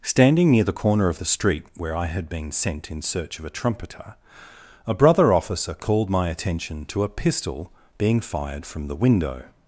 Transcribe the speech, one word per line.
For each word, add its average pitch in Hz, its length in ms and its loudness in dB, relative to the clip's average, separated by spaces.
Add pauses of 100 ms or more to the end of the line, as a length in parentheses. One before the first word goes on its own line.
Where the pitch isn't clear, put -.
Standing 156 460 4
near 113 140 6
the 95 100 0
corner 104 360 2
of 85 100 -4
the 92 80 -10
street 82 400 0 (100)
where 80 200 -6
I 87 100 -2
had 82 240 -6
been 78 240 -8
sent - 360 -6
in 78 120 -8
search - 380 -6
of 78 60 -12
a 78 40 -10
Trumpeter, - 680 -6 (720)
a 113 80 -2
brother 147 380 6
officer 87 400 0
called 107 360 -2
my 92 200 0
attention 80 580 -4
to 98 160 -2
a 104 60 -2
pistol - 640 -4 (240)
being 113 240 2
fired 73 440 -6
from 76 220 -8
the 71 80 -4
window. 80 480 2 (240)